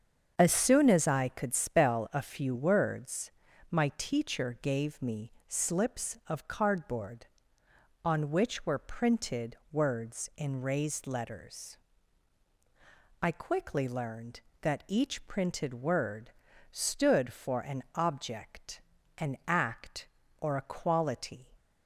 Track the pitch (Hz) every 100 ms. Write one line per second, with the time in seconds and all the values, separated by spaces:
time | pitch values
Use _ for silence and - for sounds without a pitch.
0 | _ _ _ - 175 - - 269 285 175
1 | 160 135 131 - 127 - - 175 135 117
2 | 107 143 - - 135 123 151 202 113 107
3 | 120 - - _ _ - - 170 147 -
4 | - 285 - - 123 117 139 139 147 -
5 | 127 107 110 - _ - - 175 233 -
6 | - - - 156 - - 208 190 - 120
7 | 98 117 - _ _ _ _ _ _ _
8 | 170 156 147 160 240 - - 135 - -
9 | 240 233 - 120 117 - _ 147 147 117
10 | 113 - - - 147 131 131 139 151 -
11 | - 127 113 101 80 - - - _ _
12 | _ _ _ _ _ _ _ _ - -
13 | _ _ 170 - - 370 359 147 131 123
14 | 117 113 117 - _ _ 156 143 - 202
15 | 285 - - - 180 - 143 123 139 175
16 | 107 107 117 - _ - - - - -
17 | 285 190 127 - - 123 139 135 - -
18 | 170 139 - 110 - - - - _ _
19 | _ - 151 131 - 175 123 113 - -
20 | - _ _ _ 156 139 - - 175 165
21 | 156 120 - 131 127 - _ _